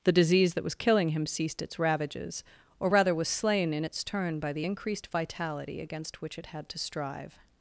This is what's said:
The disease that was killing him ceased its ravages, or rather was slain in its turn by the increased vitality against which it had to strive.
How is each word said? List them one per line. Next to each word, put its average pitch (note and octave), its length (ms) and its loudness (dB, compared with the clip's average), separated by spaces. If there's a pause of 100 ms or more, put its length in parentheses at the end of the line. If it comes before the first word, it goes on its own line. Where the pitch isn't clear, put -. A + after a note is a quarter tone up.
The F#3 80 6
disease F3 440 6
that D#3+ 80 -2
was D#3 100 -4
killing G#3 360 4
him D#3 180 0
ceased - 340 -4
its - 160 -10
ravages, D#3 680 -2 (360)
or F#3+ 100 0
rather F#3 260 6
was D#3+ 140 0
slain G3 460 2
in D3+ 100 0
its - 220 -6
turn F3 340 -2
by D3 140 -4
the D#3 140 -4
increased G3+ 420 -4
vitality D#3+ 760 -4
against D#3+ 400 -10
which D#3+ 160 -10
it E3+ 100 -12
had D3+ 240 -10
to E3+ 80 -10
strive. C#3+ 580 -8 (240)